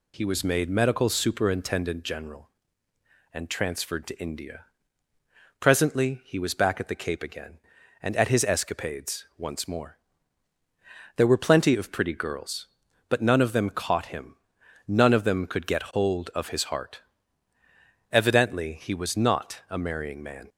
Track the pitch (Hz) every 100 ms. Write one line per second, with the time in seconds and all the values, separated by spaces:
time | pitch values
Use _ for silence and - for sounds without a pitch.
0 | _ - 101 92 95 87 87 98 117 117
1 | 120 - 117 - 104 92 - 92 87 85
2 | 82 78 78 71 - _ _ _ _ _
3 | _ _ _ 82 85 - 92 87 - 85
4 | - - 85 78 71 78 _ _ _ _
5 | _ _ _ _ _ _ 139 135 151 131
6 | 131 131 _ 98 90 - 95 92 - 90
7 | - 82 76 73 69 76 _ _ _ _
8 | - 107 110 123 104 87 - - 80 71
9 | 69 - - _ 82 71 - 85 73 _
10 | _ _ _ _ _ _ _ _ - -
11 | - - 120 123 - 160 156 117 - -
12 | 87 78 80 71 - - - _ _ _
13 | _ 123 113 131 123 113 101 - - 85
14 | - 80 65 _ _ _ _ - - 104
15 | 120 117 104 92 92 95 82 82 - 104
16 | 98 90 87 87 82 76 - 69 64 -
17 | _ _ _ _ _ _ _ _ _ _
18 | _ 117 113 120 123 90 80 78 - 90
19 | 87 104 120 90 - - _ 92 87 78
20 | 76 71 73 67 64